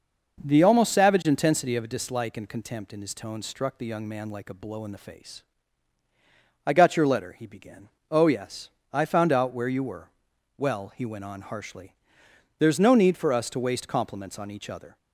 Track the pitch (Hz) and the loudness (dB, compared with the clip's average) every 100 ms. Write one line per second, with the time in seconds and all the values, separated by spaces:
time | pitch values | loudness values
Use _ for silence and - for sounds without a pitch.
0 | _ _ _ _ 143 147 180 233 214 - | _ _ _ _ 2 6 6 6 4 4
1 | 196 196 156 139 160 156 131 120 113 120 | 4 4 0 2 2 0 -2 -6 -6 -10
2 | - 127 113 117 107 117 - 117 98 104 | -6 -6 -6 -8 -10 -12 -10 -12 -12 -12
3 | 101 - 113 110 101 - 135 _ 117 107 | -12 -12 -12 -10 -12 -6 -8 _ -10 -8
4 | 107 107 107 104 - 92 107 107 107 98 | -10 -10 -10 -12 -14 -16 -12 -10 -12 -14
5 | - 82 - - _ _ _ _ _ _ | -16 -20 -20 -20 _ _ _ _ _ _
6 | _ _ _ _ _ _ - 147 170 - | _ _ _ _ _ _ 0 6 6 6
7 | 147 120 90 - 113 - 90 87 98 _ | 2 2 -4 -18 -18 -18 -20 -20 -20 _
8 | _ 156 165 110 95 - - _ _ 135 | _ 4 4 2 -6 -16 -18 _ _ -4
9 | 156 175 170 131 127 123 123 131 131 90 | 2 2 4 2 0 -4 -4 -2 -4 -8
10 | 80 _ _ _ _ _ 139 107 98 - | -16 _ _ _ _ _ -4 -4 -10 -10
11 | 120 107 98 98 95 110 - - 92 _ | -8 -8 -12 -14 -12 -12 -12 -16 -20 _
12 | _ _ _ _ _ _ 156 151 208 254 | _ _ _ _ _ _ 2 6 6 8
13 | 185 170 160 123 - 135 123 123 - 135 | 6 4 0 0 -2 -4 -2 -4 -2 -4
14 | 110 101 95 - 101 101 - 87 82 _ | -4 -8 -12 -12 -12 -12 -12 -14 -14 _
15 | _ | _